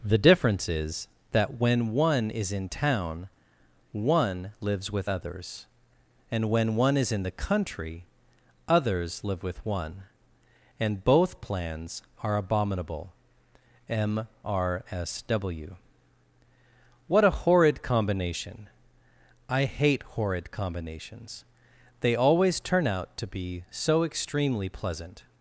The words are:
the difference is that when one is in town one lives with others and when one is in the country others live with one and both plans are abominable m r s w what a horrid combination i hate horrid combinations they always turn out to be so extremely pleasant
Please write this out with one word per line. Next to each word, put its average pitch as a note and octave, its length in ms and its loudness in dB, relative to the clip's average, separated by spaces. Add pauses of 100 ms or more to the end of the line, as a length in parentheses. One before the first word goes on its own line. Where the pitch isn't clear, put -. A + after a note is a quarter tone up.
the G#2+ 140 4
difference A2 500 6
is D#2 400 -4 (240)
that A2+ 300 2
when A#2+ 320 2
one C3+ 360 2
is G#2+ 240 -4
in F#2+ 180 -4
town F#2+ 580 -2 (640)
one G#2 720 0
lives G2+ 300 -2
with G2+ 200 -2
others F2 580 -8 (640)
and A2 180 0
when A2 280 2
one C3+ 200 4
is B2+ 140 0
in G#2 120 0
the F2+ 100 -4
country E2+ 720 -4 (640)
others G#2 560 2
live G2 180 -2
with F2+ 220 -6
one F#2+ 400 -4 (760)
and G#2+ 240 -2
both E3 380 4
plans E2 600 -6 (220)
are G#2 140 0
abominable F#2 760 -2 (760)
m G#2+ 400 -2 (160)
r F#2 440 -2
s F2 340 -8
w F2+ 520 -4 (1300)
what G#3 160 6
a F#3 60 6
horrid E3+ 520 4
combination G2 840 -2 (800)
i C3+ 160 2
hate C#3+ 380 2 (120)
horrid F#2+ 380 -2
combinations F2 920 -8 (600)
they A#2+ 120 4
always E3 460 4
turn F3+ 260 0
out F#2+ 300 -2
to G#2 100 -6
be F2+ 420 -6
so D#3+ 360 2
extremely C#3 640 -2
pleasant F2 560 -8 (160)